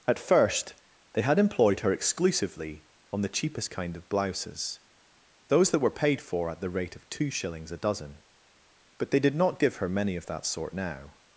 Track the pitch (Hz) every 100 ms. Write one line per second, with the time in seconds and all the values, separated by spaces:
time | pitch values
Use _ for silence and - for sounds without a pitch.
0 | - 117 - 175 107 - - - _ _
1 | _ - 113 165 208 - 107 98 104 92
2 | - - 185 - 95 - 78 78 _ _
3 | _ 101 101 - 156 151 - - 87 87
4 | - 101 98 90 - 85 - - _ _
5 | _ _ _ _ _ 147 185 156 120 -
6 | 147 139 - 87 85 80 92 92 90 -
7 | _ - 147 - 92 82 82 82 107 98
8 | 76 73 _ _ _ _ _ _ _ _
9 | 127 143 139 147 185 135 135 - 90 98
10 | 101 90 - 82 - - 80 90 92 69
11 | 71 - _